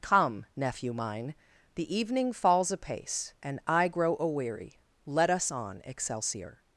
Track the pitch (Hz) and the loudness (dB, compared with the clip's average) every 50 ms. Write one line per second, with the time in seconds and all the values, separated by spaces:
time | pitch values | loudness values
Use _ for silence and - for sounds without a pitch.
0 | - - 202 196 170 131 110 98 104 _ _ 139 139 127 117 - - 123 117 117 | 2 6 6 6 6 4 0 -4 -10 _ _ -2 -2 -2 -2 -2 -6 -4 -2 -2
1 | 113 110 104 110 117 139 156 _ _ _ _ _ _ _ _ - 165 - 185 220 | -4 -4 -4 -6 -6 -8 -10 _ _ _ _ _ _ _ _ -6 -4 -2 0 -2
2 | 233 208 254 262 254 254 226 - - 185 175 180 185 175 196 180 - - 120 - | 0 0 0 0 0 0 -2 2 4 6 6 6 4 0 -2 -4 -4 -6 -6 -6
3 | - - - - - - - _ - 143 139 - _ - 160 170 180 185 175 175 | -4 -6 -6 -6 -6 -8 -12 _ -8 -8 -8 -4 _ 2 4 4 4 4 2 2
4 | 170 165 160 - 156 165 151 143 131 117 107 - - - - - _ _ _ _ | 2 2 2 2 0 0 0 -2 -2 -4 -6 -8 -10 -14 -16 -20 _ _ _ _
5 | _ 147 143 156 170 170 180 185 - - 143 123 113 98 95 95 - - 131 - | _ -2 2 2 4 4 4 2 0 -2 -4 -4 -6 -6 -8 -10 -12 -14 -10 -8
6 | - - 120 110 - - - 104 87 87 - _ _ _ _ | -6 -6 -4 -4 -4 -6 -6 -6 -10 -12 -14 _ _ _ _